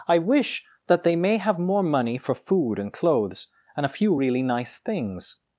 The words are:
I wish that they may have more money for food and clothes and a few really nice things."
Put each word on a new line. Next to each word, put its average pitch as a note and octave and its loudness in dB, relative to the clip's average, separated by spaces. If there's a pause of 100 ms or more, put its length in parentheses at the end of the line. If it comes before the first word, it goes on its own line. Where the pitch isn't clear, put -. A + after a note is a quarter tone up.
I E3+ 6
wish A3+ 0 (240)
that F3 4
they E3+ 2
may F#3+ 2
have F#3+ -2
more F#3+ 0
money B2+ 0
for - -4
food B2 0
and G2+ -6
clothes A#2+ 0 (280)
and D3 -2
a C3+ -4
few G#3 0
really C3 0
nice B2 -2
things." G#2+ -6 (200)